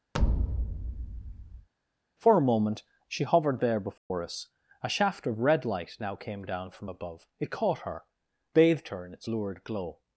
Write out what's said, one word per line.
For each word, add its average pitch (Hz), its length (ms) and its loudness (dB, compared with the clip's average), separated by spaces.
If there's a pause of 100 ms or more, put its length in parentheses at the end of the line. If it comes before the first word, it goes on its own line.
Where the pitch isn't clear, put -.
(2250)
For 220 180 8
a 135 160 6
moment 107 300 2 (260)
she - 140 -6
hovered 147 380 2
there 117 180 2
before 92 460 -6
us. - 240 -12 (340)
A 123 60 -6
shaft - 400 -2
of 110 100 -2
red 143 260 2
light 95 360 -4
now 101 160 -6
came 101 280 -10
down 92 280 -8
from 101 180 -10
above. 87 400 -12 (120)
It 147 120 -4
caught 185 280 -2
her, 82 260 -8 (480)
bathed 160 340 6
her 90 180 -10
in 90 80 -16
its - 160 -10
lurid 104 360 -4
glow. 92 360 -6 (180)